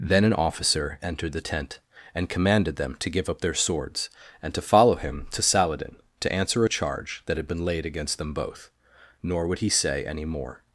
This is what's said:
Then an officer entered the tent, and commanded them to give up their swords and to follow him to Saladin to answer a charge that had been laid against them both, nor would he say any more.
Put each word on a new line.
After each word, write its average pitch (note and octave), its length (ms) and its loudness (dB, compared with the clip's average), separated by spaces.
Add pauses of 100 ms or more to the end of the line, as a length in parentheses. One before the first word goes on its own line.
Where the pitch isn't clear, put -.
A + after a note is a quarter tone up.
Then F#2+ 200 6
an A2 100 6
officer D2+ 680 0
entered E2 320 -4
the D#2+ 80 -4
tent, - 400 -6 (340)
and F2 140 -2
commanded F#2 480 4
them C#2 240 -4
to - 100 -4
give F2+ 180 -2
up - 120 -4
their E2+ 140 0
swords - 560 -2 (300)
and D#2 140 -6
to E2+ 80 -4
follow A2 320 8
him C#2+ 380 -6
to - 100 -2
Saladin E2+ 540 0 (240)
to - 120 -2
answer G2 320 2
a A2 60 4
charge - 580 -4
that D#2 120 -2
had - 100 -6
been E2+ 160 -4
laid E2+ 220 -2
against - 320 -6
them D2+ 160 -6
both, - 360 -8 (520)
nor F2 260 -2
would F2+ 120 -2
he G#2 100 0
say C#2 340 0
any D#2 220 -6
more. C#2+ 360 -8 (120)